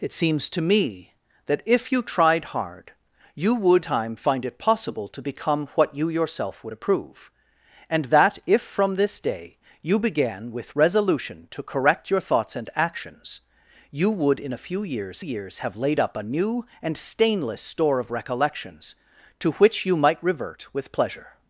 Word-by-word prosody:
It - - -5
seems 155 -5 +7
to 175 - 0
me, 160 - 0 0.3
that 145 - -1
if 245 +3 +2
you 255 -1 +2
tried 165 - +3
hard, - - -8 0.4
you 200 +10 +1
would 180 -6 +4
time 115 -8 -2
find 130 +3 -1
it 125 - -7
possible 220 - 0
to - - -12
become 145 +1 -3
what 155 -3 +2
you 155 +3 -1
yourself 165 -1 -2
would - - -10
approve; - - -4 0.6
and 160 -3 -1
that 155 +10 +5
if 230 - +5
from 195 -1 0
this 205 +1 +2
day 85 0 -6 0.3
you 200 +7 +2
began 120 - -2
with 120 +3 -9
resolution 155 - +1
to - - -8
correct 145 +5 +1
your 195 - +2
thoughts - - 0
and - - -8
actions, - - -3 0.5
you 175 +9 +1
would 145 -10 +1
in 140 - -8
a 120 - -9
few 190 +3 -5
years 120 - -4
years 110 - -5
have - - -6
laid 140 +5 -1
up - - 0
a 105 +1 -7
new 215 - -2 0.2
and 160 -1 -3
stainless 220 +2 +4
store 150 -5 +3
of 120 -1 -5
recollections, 120 - -3 0.5
to 165 - +1
which 205 -1 +5
you 185 -1 +2
might 150 +2 +3
revert 175 -6 -4
with - - -7
pleasure." - - -4
155 Hz, 175 wpm, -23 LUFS, 130-190 Hz, 0.6 s, seems